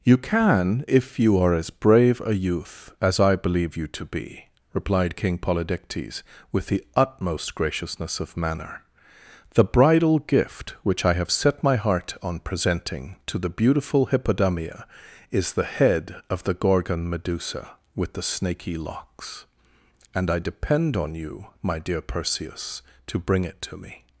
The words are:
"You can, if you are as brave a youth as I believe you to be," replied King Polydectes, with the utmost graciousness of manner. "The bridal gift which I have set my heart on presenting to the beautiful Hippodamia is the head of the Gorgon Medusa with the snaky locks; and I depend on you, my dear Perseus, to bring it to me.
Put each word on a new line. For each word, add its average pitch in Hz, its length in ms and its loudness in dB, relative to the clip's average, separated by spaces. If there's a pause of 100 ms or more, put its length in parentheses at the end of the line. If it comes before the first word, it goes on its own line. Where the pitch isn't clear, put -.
"You 127 140 6
can, 127 680 2
if 131 320 2
you 110 180 6
are 90 160 4
as 82 160 -2
brave 120 520 4
a 110 120 -2
youth 92 680 -4
as 92 200 2
I 98 160 6
believe 87 420 -2
you 80 120 -4
to - 160 -12
be," - 400 -10 (280)
replied 90 420 0
King 90 220 -2
Polydectes, 85 880 -4 (280)
with - 160 -2
the - 160 0 (120)
utmost 92 580 -2
graciousness - 640 -6
of 80 160 -8
manner. 80 460 -6 (680)
"The 104 200 4
bridal 160 460 6
gift - 540 0 (100)
which - 240 0
I 90 80 6
have 87 160 0
set - 320 0
my 139 140 2
heart 101 480 -2
on 87 160 -4
presenting 85 760 -4 (100)
to - 100 -6
the 90 120 -2
beautiful 131 580 2
Hippodamia 95 800 0 (420)
is - 240 0
the - 180 -2
head 92 480 0 (120)
of 92 140 -4
the 92 100 0
Gorgon 90 520 0
Medusa 85 640 -6 (260)
with - 180 -4
the 90 100 -6
snaky 90 540 -4
locks; - 680 -12 (680)
and 92 160 0
I 85 80 0
depend 147 580 -2
on 80 160 -4
you, 80 320 -10 (160)
my 87 160 -2
dear 80 240 -4
Perseus, - 800 -8 (240)
to - 140 -4
bring 92 240 0
it - 180 -8
to - 160 -12
me. 95 280 -16 (140)